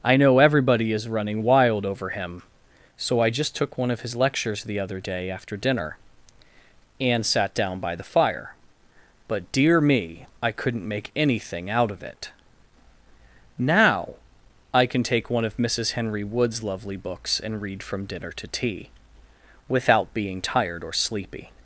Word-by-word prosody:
I 125 Hz, +2 st, +6 dB
know 135 Hz, -2 st, +7 dB
everybody 130 Hz, -6 st, +5 dB
is 110 Hz, +2 st, -3 dB
running 110 Hz, -1 st, -3 dB
wild 120 Hz, -4 st, +5 dB
over 100 Hz, -1 st, -5 dB
him, 90 Hz, -3 st, -7 dB, 0.6 s
so 125 Hz, -, 0 dB
I 115 Hz, -1 st, +4 dB
just 145 Hz, +7 st, -2 dB
took 145 Hz, -, -3 dB
one 125 Hz, -1 st, -1 dB
of 120 Hz, -, -3 dB
his 120 Hz, 0 st, -8 dB
lectures 120 Hz, -5 st, 0 dB
the 105 Hz, -1 st, -5 dB
other 95 Hz, -1 st, -6 dB
day 95 Hz, -1 st, -6 dB
after 95 Hz, +2 st, -9 dB
dinner, 105 Hz, -8 st, -2 dB, 1.0 s
and 120 Hz, -3 st, +2 dB
sat 100 Hz, -2 st, +2 dB
down 95 Hz, -1 st, -2 dB
by -, -, -4 dB
the -, -, -12 dB
fire. -, -, 0 dB, 0.7 s
But 90 Hz, -, -5 dB
dear 160 Hz, +5 st, +5 dB
me! 120 Hz, -, +1 dB, 0.2 s
I -, -, +2 dB
couldn't 120 Hz, -4 st, -4 dB
make 105 Hz, -1 st, -6 dB
anything 115 Hz, -, -1 dB
out 120 Hz, 0 st, +2 dB
of 100 Hz, -, -13 dB
it. -, -, -12 dB, 1.3 s
Now, -, -, +4 dB, 0.6 s
I 125 Hz, -1 st, +6 dB
can 125 Hz, 0 st, 0 dB
take 120 Hz, -1 st, -1 dB
one 120 Hz, -1 st, 0 dB
of 110 Hz, -1 st, -7 dB
Missus 115 Hz, -1 st, +1 dB
Henry 110 Hz, -3 st, -4 dB
Wood's 115 Hz, +1 st, -1 dB
lovely 100 Hz, -1 st, -7 dB
books 90 Hz, -, -3 dB
and 110 Hz, -1 st, -6 dB
read 95 Hz, 0 st, -8 dB
from 100 Hz, -1 st, -7 dB
dinner -, -, -9 dB
to -, -, -9 dB
tea, -, -, -5 dB, 0.8 s
without -, -, +3 dB
being 95 Hz, -4 st, -4 dB
tired 85 Hz, -2 st, -1 dB
or -, -, -10 dB
sleepy." -, -, -3 dB
110 Hz, 165 wpm, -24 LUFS, 100-125 Hz, 1.3 s, know